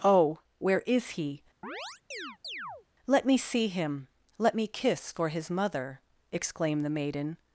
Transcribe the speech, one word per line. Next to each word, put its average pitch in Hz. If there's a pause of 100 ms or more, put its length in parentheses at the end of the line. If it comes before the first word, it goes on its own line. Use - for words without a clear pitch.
"Oh, 175 (200)
where 190
is 247
he? 147 (1600)
Let 254
me 262
see 226
him. 147 (300)
Let 220
me 220
kiss -
for 165
his 156
mother!" 160 (320)
exclaimed 151
the 147
maiden. 147 (200)